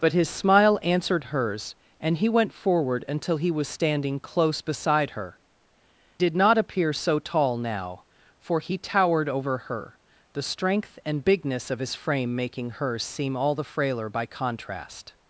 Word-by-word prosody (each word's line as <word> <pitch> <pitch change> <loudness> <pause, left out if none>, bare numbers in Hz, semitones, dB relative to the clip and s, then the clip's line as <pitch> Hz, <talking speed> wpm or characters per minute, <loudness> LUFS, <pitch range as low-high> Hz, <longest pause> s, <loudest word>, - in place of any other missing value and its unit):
But 160 -1 +4
his 170 -3 +3
smile 205 +2 +6
answered 175 -2 +1
hers, 120 -6 -3 0.2
and 160 +1 0
he 215 - +2
went 230 -1 +3
forward 155 -10 0
until 150 +4 -1
he 175 +3 0
was 150 -3 -2
standing 145 -3 -1
close 160 0 0
beside 150 -1 +1
her. 95 -5 -10 0.8
Did 175 -1 +1
not 215 +4 +7
appear 180 -7 +1
so 150 +1 +1
tall 150 -7 +1
now, 100 -7 -6 0.3
for 165 -2 -1
he 180 +4 -4
towered 170 -5 +2
over 135 -1 -2
her, 120 - -9 0.4
the 140 - -4
strength 190 +9 -2
and 150 -3 -3
bigness 140 - +1
of 130 - -2
his 130 -2 -3
frame 130 -5 -2
making 125 0 -4
hers 120 -3 -3
seem 135 +2 -4
all 145 +3 +1
the 155 0 -4
frailer 130 -6 -2
by 115 +2 -3
contrast. 120 -1 -7
150 Hz, 165 wpm, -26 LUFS, 130-175 Hz, 0.8 s, not